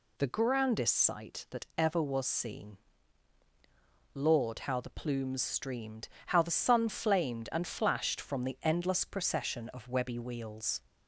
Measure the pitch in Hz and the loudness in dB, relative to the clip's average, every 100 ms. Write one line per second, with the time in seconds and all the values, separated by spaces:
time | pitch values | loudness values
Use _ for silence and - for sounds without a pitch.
0 | _ _ 135 - 226 269 269 196 117 - | _ _ -2 0 2 2 2 2 2 2
1 | - 107 110 - - 127 - - 160 170 | 0 0 -8 -12 -8 -10 -6 0 2 2
2 | 147 135 131 - 117 104 104 104 _ _ | 2 0 0 -4 -6 -8 -12 -16 _ _
3 | _ _ _ _ _ _ _ _ _ _ | _ _ _ _ _ _ _ _ _ _
4 | _ 139 147 160 113 117 - 127 - - | _ 0 6 6 4 -2 -2 -2 -4 -6
5 | 156 139 131 131 - - 135 123 107 110 | -2 0 0 -2 -2 -4 -4 -6 -6 -10
6 | - - - 175 165 - - 240 226 - | -14 -16 2 2 4 0 4 4 4 0
7 | 214 196 143 117 113 165 175 - 208 123 | 2 4 2 -2 -4 -2 -4 0 0 2
8 | - - - 131 127 - 160 170 175 180 | -2 -6 -4 -2 -2 0 0 2 0 0
9 | - 196 - 147 - 123 113 123 123 127 | -2 -2 -2 -2 -2 -6 -6 -10 -2 0
10 | 123 120 120 120 113 107 - - _ _ | 0 -2 -4 -6 -6 -4 -4 -4 _ _